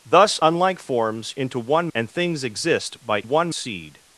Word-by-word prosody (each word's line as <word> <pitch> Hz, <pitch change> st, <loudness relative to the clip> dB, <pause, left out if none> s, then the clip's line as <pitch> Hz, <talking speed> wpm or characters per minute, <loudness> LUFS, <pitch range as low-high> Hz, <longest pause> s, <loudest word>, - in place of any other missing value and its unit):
Thus 195 Hz, +5 st, +6 dB
unlike 170 Hz, +3 st, +3 dB
forms 115 Hz, -3 st, -3 dB
into 130 Hz, -1 st, -4 dB
one 155 Hz, +7 st, 0 dB
And 115 Hz, -1 st, -2 dB
things 170 Hz, -3 st, -2 dB
exist 105 Hz, -6 st, -2 dB
by 105 Hz, -1 st, -1 dB
one 155 Hz, +8 st, 0 dB
seed. 85 Hz, -, -8 dB
135 Hz, 160 wpm, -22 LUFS, 110-165 Hz, -, Thus